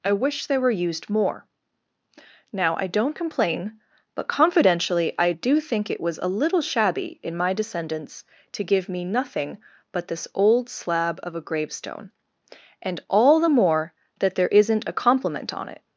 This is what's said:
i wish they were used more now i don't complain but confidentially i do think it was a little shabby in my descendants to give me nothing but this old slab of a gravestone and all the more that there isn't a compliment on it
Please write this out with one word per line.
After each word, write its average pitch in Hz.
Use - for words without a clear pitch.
i 196
wish 254
they 277
were 254
used 175
more 208
now 175
i 190
don't 220
complain 214
but -
confidentially 180
i 175
do 208
think 208
it 160
was 165
a 180
little 294
shabby -
in 170
my 180
descendants 160
to 202
give 190
me 180
nothing 196
but 175
this 165
old 226
slab 170
of 165
a 165
gravestone -
and 185
all 262
the 330
more 170
that 190
there 180
isn't 214
a -
compliment 240
on -
it -